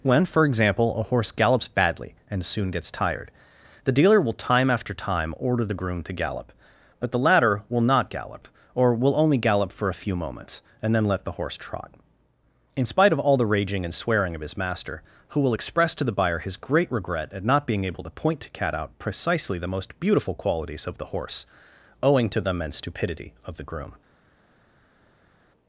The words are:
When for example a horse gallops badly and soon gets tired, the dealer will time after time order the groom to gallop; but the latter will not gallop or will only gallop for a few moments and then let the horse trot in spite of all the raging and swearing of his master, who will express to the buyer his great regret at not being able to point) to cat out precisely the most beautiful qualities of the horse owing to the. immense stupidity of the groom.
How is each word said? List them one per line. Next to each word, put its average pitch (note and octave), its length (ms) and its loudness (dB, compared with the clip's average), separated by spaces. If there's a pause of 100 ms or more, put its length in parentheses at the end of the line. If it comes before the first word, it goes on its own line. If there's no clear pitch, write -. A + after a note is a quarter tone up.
When C3+ 220 4
for D#3 200 4
example A2+ 540 2
a A2 40 -2
horse A#2+ 280 0
gallops A2+ 360 2
badly E2+ 480 0 (140)
and F#2+ 160 -4
soon F#2+ 260 -2
gets F2 200 -6
tired, F2 400 -4 (520)
the C#3 80 0
dealer F3+ 300 6
will A#2 120 0
time B2+ 360 2
after A#2 240 -2
time E2 440 -4
order B2 280 0
the G2+ 80 -4
groom F2+ 300 -4
to F#2+ 100 -10
gallop; C#2 380 -6 (480)
but A#2 120 -4
the B2 80 -2
latter B2 500 4
will A#2+ 120 0
not B2 280 2
gallop - 380 -10 (280)
or B2 180 4
will B2+ 220 2
only D3+ 220 4
gallop G#2 340 2
for G2+ 180 -2
a F2+ 40 -2
few F#2+ 220 -4
moments C#2 460 -6 (200)
and A2+ 140 2
then A2 100 2
let G2 200 0
the E2+ 80 -6
horse D#2 240 -6
trot - 340 -12 (840)
in B2+ 100 0
spite F#3+ 260 4
of D3 80 0
all C#3 180 4
the B2 80 4
raging G2+ 380 0
and E2+ 100 -4
swearing G2+ 400 0
of D#2 80 -8
his - 140 -8
master, F2+ 460 -6 (280)
who - 100 -2
will C3 140 2
express - 440 0
to - 80 -4
the A#2+ 80 0
buyer F2+ 260 0
his F2 180 -6
great E3 360 0
regret E2+ 420 -4
at F#2+ 100 -8
not C#3+ 220 0
being G2+ 180 -2
able F#2 200 -6
to - 60 -12
point) D#3 300 -4
to - 100 -12
cat D#2+ 240 -4
out D#2 240 -8
precisely A2 600 -2
the E2+ 100 -6
most F#2+ 320 -8
beautiful E3 340 0
qualities D#2+ 540 -4
of - 100 -10
the - 80 -8
horse - 400 -6 (560)
owing B2+ 280 4
to A2 100 0
the. F#2+ 120 0
immense E2 260 -4
stupidity - 560 -8 (100)
of D#2+ 140 -12
the D#2+ 60 -12
groom. D2 320 -10 (1700)